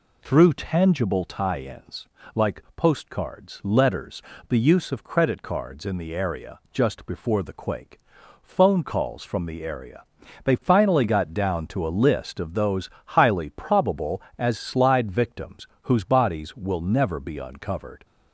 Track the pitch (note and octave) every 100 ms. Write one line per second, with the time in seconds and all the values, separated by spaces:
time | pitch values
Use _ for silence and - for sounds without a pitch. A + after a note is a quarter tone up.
0 | _ _ - C#3 F3 - - D#3+ F#3+ E3
1 | G#2+ F#2+ F2 - F#2+ D#2 F#2+ B2 - -
2 | - _ - A2 G#2+ - - - E3 D3
3 | - - D2 - G#2 - G2 G#2+ C3 F2+
4 | - - - - - A#2+ B2 F3+ - B2
5 | - - D#3+ F#2+ - D#2+ B1+ C#2 G2 F2+
6 | E2 E2 F#2+ C2+ A#1 - _ - A#2 -
7 | - A2 - G#2 F2 - - C2+ - -
8 | _ - - _ _ - F#3+ F#3+ - G2
9 | C2 A1+ - G2 E2 E2 D#2+ C#2 B1 -
10 | _ _ - - - B2+ - F#3 G#3 E3
11 | A2 G#2+ D#2+ E2+ G2 E2+ D#2+ G2 D#2+ F2+
12 | C#3 F#2+ - - E2+ F#2 G#2 F#2+ - -
13 | - - C3 F#2 D#2+ - - G#3 B2 D2+
14 | F2 F#2 - - A#2+ A2+ - B2+ C3 C3
15 | A2 F#2 A#2 - E2 - - _ - A#2+
16 | F#2+ C3 A2+ D#2+ D#2 - F#2 F2 F2 B2
17 | B2 D2+ D#2 D2 C2 C#2 - F#2 B1+ -
18 | - _ _